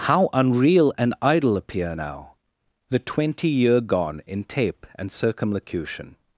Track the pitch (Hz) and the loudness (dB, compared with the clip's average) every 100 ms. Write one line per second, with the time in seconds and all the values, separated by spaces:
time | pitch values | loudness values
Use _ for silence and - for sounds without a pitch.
0 | - 165 190 131 127 123 139 185 147 - | 2 2 2 2 2 4 4 6 4 2
1 | 120 - 135 160 135 98 - 98 85 82 | -2 0 2 2 2 0 -4 -6 -4 -6
2 | 73 71 - _ _ _ _ _ _ 127 | -8 -10 -16 _ _ _ _ _ _ -4
3 | - - 151 147 165 139 120 123 113 92 | -2 -2 -2 0 0 2 4 2 2 -2
4 | 80 78 - 101 - - 107 - - - | -2 -8 -10 -10 -6 -4 -4 -4 -18 -12
5 | 95 - 113 - 110 101 - 87 76 - | -10 -2 -4 -2 -4 -4 -4 -8 -6 -12
6 | - - _ | -14 -20 _